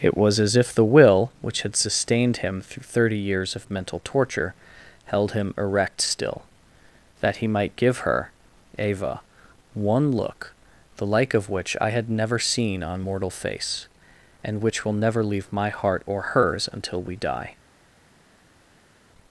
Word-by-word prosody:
It - - +3
was 105 +1 +4
as 105 +1 +3
if 125 -1 +4
the 115 - +6
will 110 -5 +8
which - - -3
had - - -6
sustained 120 -1 +3
him 95 +1 -5
through 135 - -14
thirty 115 -2 +2
years 95 -2 -2
of - - -12
mental 95 -2 -7
torture - - -1 0.5
held 105 0 0
him 100 -4 -3
erect 100 -1 0
still, - - -1 0.8
that - - +1
he 115 - -2
might 100 -3 -1
give 125 0 +2
her, - - -1 0.5
Eva, 100 -2 -3 0.6
one 110 +7 +2
look, 110 - -5 0.5
the - - -4
like 110 +6 +2
of 105 -2 0
which 95 -2 -3
I 110 - +1
had 115 -1 -2
never 110 +1 0
seen 110 -5 +1
on 90 +3 -6
mortal 95 -1 -4
face, - - -5 0.6
and 105 -1 -5
which 110 -1 -1
will 105 - -1
never 110 +2 +1
leave 100 -2 -3
my 100 +1 -1
heart 100 -3 -1
or 100 0 -4
hers - - +3
until 90 - -6
we 90 0 -10
die. - - -5
105 Hz, 160 wpm, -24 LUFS, 95-115 Hz, 0.8 s, will